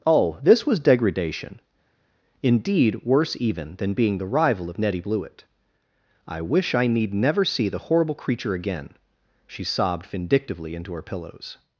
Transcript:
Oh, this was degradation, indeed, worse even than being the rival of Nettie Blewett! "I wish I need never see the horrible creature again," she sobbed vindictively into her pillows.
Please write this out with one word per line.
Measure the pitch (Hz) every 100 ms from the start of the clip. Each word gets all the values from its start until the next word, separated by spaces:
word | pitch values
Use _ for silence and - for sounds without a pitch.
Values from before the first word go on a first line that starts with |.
Oh, | - 156 87 87
this | 147 240
was | - 196
degradation, | 143 127 110 90 82 - - - _ _ _ _ _ _ _ _
indeed, | 131 120 151 196 117 -
worse | 117 135 160 -
even | 120 82 76 87
than | 98
being | 101 110 95
the | 95
rival | 135 160 101 87
of | 87
Nettie | 104 90
Blewett! | 101 107 76 - _ _ _ _ _ _ _ _ -
"I | 82
wish | 85 160 175
I | 123 123
need | 117 110
never | 101 127 180
see | 196 - 104
the | 87 -
horrible | 165 156
creature | 147 - 120 110
again," | 92 95 85 71 - _ _ _ _
she | _ -
sobbed | 92 - 95 87 -
vindictively | 95 87 139 139 85 80
into | 85 85
her | 85
pillows. | - 90 82 - - - _